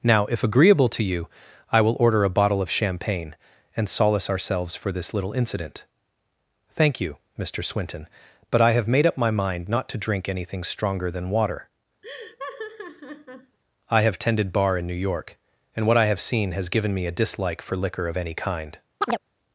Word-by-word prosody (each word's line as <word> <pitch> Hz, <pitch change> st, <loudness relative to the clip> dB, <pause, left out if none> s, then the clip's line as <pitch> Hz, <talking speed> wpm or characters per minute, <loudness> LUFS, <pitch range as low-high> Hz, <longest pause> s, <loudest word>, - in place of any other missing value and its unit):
Now, 110 Hz, -3 st, +5 dB
if 120 Hz, +2 st, -3 dB
agreeable 135 Hz, -, +7 dB
to 110 Hz, -, 0 dB
you, 90 Hz, -4 st, -3 dB, 0.4 s
I 115 Hz, -, +6 dB
will 110 Hz, +2 st, +2 dB
order 115 Hz, -3 st, +4 dB
a 100 Hz, -, +3 dB
bottle 100 Hz, +1 st, +2 dB
of 95 Hz, -, -4 dB
champagne, 90 Hz, -5 st, -2 dB, 0.4 s
and 110 Hz, -2 st, 0 dB
solace 105 Hz, -1 st, +3 dB
ourselves 95 Hz, -2 st, 0 dB
for 100 Hz, -, -5 dB
this 90 Hz, -2 st, -1 dB
little 100 Hz, -2 st, -3 dB
incident." 115 Hz, -9 st, -3 dB, 0.9 s
"Thank 150 Hz, -5 st, +2 dB
you, 80 Hz, -6 st, -5 dB, 0.2 s
Mister -, -, -3 dB
Swinton, -, -, -5 dB, 0.4 s
but 120 Hz, -, +3 dB
I 115 Hz, 0 st, +7 dB
have 115 Hz, -2 st, +1 dB
made 135 Hz, +6 st, +4 dB
up 170 Hz, -, +2 dB
my 120 Hz, -3 st, +2 dB
mind 95 Hz, -4 st, -3 dB
not 120 Hz, +4 st, -1 dB
to 120 Hz, -, -5 dB
drink 100 Hz, -3 st, -3 dB
anything 95 Hz, -1 st, -6 dB
stronger 95 Hz, -1 st, -2 dB
than 90 Hz, +1 st, -6 dB
water. 110 Hz, +2 st, -2 dB, 2.2 s
I 110 Hz, -2 st, +4 dB
have 110 Hz, -4 st, +2 dB
tended 105 Hz, -5 st, 0 dB
bar 95 Hz, -2 st, +2 dB
in 85 Hz, -1 st, -5 dB
New 90 Hz, -, -5 dB
York, 95 Hz, +2 st, -5 dB, 0.4 s
and 110 Hz, -, -2 dB
what 115 Hz, +2 st, +5 dB
I 115 Hz, -, +6 dB
have 105 Hz, -2 st, +1 dB
seen 105 Hz, -7 st, +1 dB
has 90 Hz, -1 st, -3 dB
given 105 Hz, 0 st, 0 dB
me 95 Hz, -2 st, -3 dB
a 85 Hz, -, -3 dB
dislike 95 Hz, -3 st, 0 dB
for -, -, -6 dB
liquor 90 Hz, -2 st, -4 dB
of 85 Hz, -, -6 dB
any 85 Hz, -3 st, -4 dB
kind." 80 Hz, -4 st, -6 dB
100 Hz, 180 wpm, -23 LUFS, 90-115 Hz, 2.2 s, agreeable